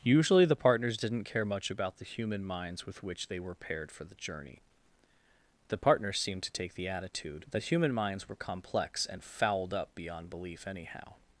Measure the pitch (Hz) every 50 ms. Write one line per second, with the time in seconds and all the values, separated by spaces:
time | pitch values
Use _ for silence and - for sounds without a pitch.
0 | - 120 127 156 160 - 196 185 180 160 143 - - 127 120 113 120 120 113 107
1 | - 107 117 117 101 - - 113 107 104 101 98 - - 95 98 98 92 - -
2 | 95 - - - 113 107 107 101 98 95 90 90 90 85 90 87 - - 92 -
3 | - 95 87 - - - 95 90 90 90 87 _ - - 82 80 78 73 - -
4 | 80 87 - - - - 82 76 71 69 - - _ _ _ _ _ _ _ _
5 | _ _ _ _ _ _ _ _ _ _ _ _ _ _ 123 - - 139 151 -
6 | 110 101 95 - - 104 95 92 - - - - 92 90 - - 90 92 95 90
7 | 92 92 - - - 78 73 78 - - - 110 - - 165 170 165 147 123 113
8 | 104 101 98 98 - - 107 _ - - 92 92 - - - 107 90 - - -
9 | - - - 76 - - - - 117 107 101 95 92 90 98 95 78 - _ -
10 | 85 85 85 82 85 87 87 87 90 90 85 - - 98 98 90 82 - - -
11 | - - - - _ _ _ _